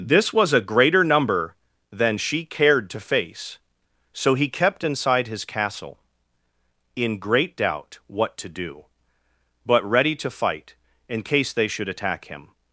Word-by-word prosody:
This 215 - +4
was 215 -4 +4
a - - +5
greater 130 +12 +5
number 150 -4 +1 0.4
than 110 +1 +1
she 150 +9 -2
cared 145 - +3
to - - -10
face, - - -4 0.5
so 135 - +2
he 145 +3 +1
kept 175 +6 0
inside 130 -4 +1
his 110 -1 -7
castle, 105 -1 -6 1.0
in 115 -4 -2
great 120 - 0
doubt - - -4
what - - -3
to - - -9
do, 85 +1 -11 0.8
but 120 - +4
ready 125 +9 +3
to 140 -3 -6
fight, - - -4 0.3
in 110 - -4
case 140 0 +1
they 110 - 0
should 105 -1 -5
attack 95 - -5
him. - - -15
125 Hz, 150 wpm, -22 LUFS, 110-150 Hz, 1.0 s, a